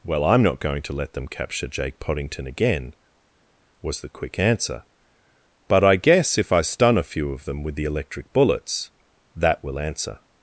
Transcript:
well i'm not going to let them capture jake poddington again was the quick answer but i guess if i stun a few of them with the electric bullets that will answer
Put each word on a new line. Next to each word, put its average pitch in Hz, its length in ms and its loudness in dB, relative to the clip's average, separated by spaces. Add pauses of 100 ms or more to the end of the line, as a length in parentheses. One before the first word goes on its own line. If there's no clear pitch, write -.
well 78 200 -2
i'm 110 180 4
not 82 180 2
going 71 240 -4
to - 100 -8
let 69 200 -6
them 67 140 -8
capture - 400 -8
jake 67 320 -8
poddington 71 480 -6
again 69 480 -2 (840)
was 76 200 -6
the - 80 -14
quick - 300 -10
answer 95 460 -2 (840)
but 95 160 6
i 98 100 8
guess 160 420 4
if 104 140 -2
i 92 120 4
stun 120 340 4
a 85 60 2
few 73 280 -4
of 67 140 -10
them 73 180 -6
with 76 120 -6
the 76 100 -4
electric - 480 -6
bullets - 580 0 (440)
that 80 280 2
will 69 160 -6
answer 76 400 -6 (240)